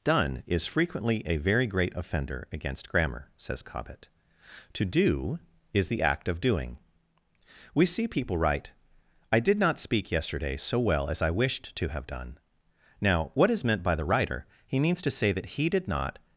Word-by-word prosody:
"Done 65 Hz, -2 st, +2 dB
is 85 Hz, -1 st, +1 dB
frequently 115 Hz, -, 0 dB
a 85 Hz, -, +1 dB
very 105 Hz, -, +3 dB
great 95 Hz, -3 st, -1 dB
offender 85 Hz, -5 st, -5 dB
against 65 Hz, -1 st, -7 dB
grammar," -, -, 0 dB
says -, -, -5 dB
Cobbett. -, -, -12 dB, 0.7 s
"To 105 Hz, -, -1 dB
do 95 Hz, -, +1 dB, 0.3 s
is 100 Hz, -4 st, +2 dB
the -, -, -1 dB
act 75 Hz, +6 st, +1 dB
of 85 Hz, -2 st, -2 dB
doing. 75 Hz, -, 0 dB, 1.0 s
We 165 Hz, +5 st, +6 dB
see 205 Hz, +6 st, +3 dB
people 125 Hz, -, -3 dB
write, 75 Hz, -4 st, 0 dB, 0.6 s
'I 110 Hz, -, +6 dB
did 200 Hz, -, +3 dB
not 170 Hz, -6 st, +3 dB
speak 110 Hz, -6 st, +1 dB
yesterday 70 Hz, -2 st, -2 dB
so 120 Hz, -, +1 dB
well 75 Hz, -, +1 dB
as -, -, -2 dB
I 80 Hz, -, +3 dB
wished 125 Hz, +9 st, 0 dB
to -, -, -2 dB
have -, -, -7 dB
done.' 60 Hz, -1 st, -11 dB, 0.6 s
Now, 90 Hz, -6 st, +2 dB
what 195 Hz, -, +6 dB
is 230 Hz, -3 st, +1 dB
meant 110 Hz, -6 st, +1 dB
by 90 Hz, -3 st, +2 dB
the 80 Hz, -, -4 dB
writer? -, -, 0 dB, 0.2 s
He 135 Hz, -, -1 dB
means 175 Hz, +4 st, +2 dB
to 145 Hz, -, +1 dB
say 105 Hz, -3 st, +4 dB
that 95 Hz, -1 st, -6 dB
he 155 Hz, +3 st, +2 dB
did 185 Hz, +1 st, 0 dB
not -, -, -3 dB
100 Hz, 185 wpm, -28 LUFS, 80-135 Hz, 1.0 s, We